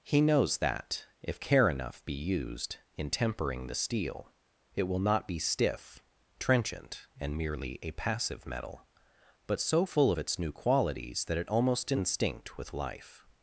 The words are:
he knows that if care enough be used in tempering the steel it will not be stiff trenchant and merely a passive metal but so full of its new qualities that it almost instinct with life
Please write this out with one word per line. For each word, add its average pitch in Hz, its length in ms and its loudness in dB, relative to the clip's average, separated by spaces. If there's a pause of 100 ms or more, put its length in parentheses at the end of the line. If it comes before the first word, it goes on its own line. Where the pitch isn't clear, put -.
he 147 180 4
knows 151 360 4
that - 480 -4 (160)
if - 180 -6
care 127 300 6
enough 67 360 -4
be 73 80 -2
used 69 640 -2 (180)
in 73 140 -4
tempering 69 580 -2
the 60 80 -6
steel - 580 -4 (420)
it 98 100 0
will 92 160 0
not 104 280 2
be 85 120 -4
stiff - 640 -2 (380)
trenchant - 680 -2 (120)
and 73 160 -2
merely 73 460 -4
a 80 100 -6
passive - 540 -4
metal - 420 -10 (580)
but 104 140 0
so 170 260 2
full 143 300 4
of 87 80 2
its - 200 -4
new 82 140 0
qualities 76 760 0
that 82 120 0
it 87 100 -4
almost 123 440 2
instinct 92 680 -2
with - 160 -8
life - 520 -8 (160)